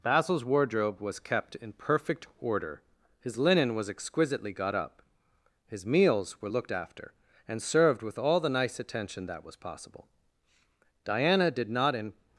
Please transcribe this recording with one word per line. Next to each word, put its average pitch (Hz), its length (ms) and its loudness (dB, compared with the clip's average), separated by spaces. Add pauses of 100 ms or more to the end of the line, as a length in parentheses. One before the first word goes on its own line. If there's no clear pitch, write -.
Basil's 139 400 2
wardrobe 110 560 0
was 101 200 -6
kept - 360 -2
in 110 180 -12
perfect - 520 -2 (140)
order; 87 420 -2 (380)
his 113 180 -8
linen 139 380 4
was 107 120 -4
exquisitely 127 640 -2
got 98 220 -4
up; 90 300 -4 (640)
his 95 180 -12
meals 127 560 4
were 104 80 -6
looked 117 240 -2
after, - 420 -8 (320)
and 110 160 -6
served 156 400 4
with 110 160 -8
all 151 220 2
the 160 80 -2
nice 127 320 0
attention 101 460 -6
that 82 180 -10
was 80 140 -18
possible. - 500 -14 (920)
Diana 160 500 2
did 120 160 -2
not 127 280 0
in 107 180 -8 (240)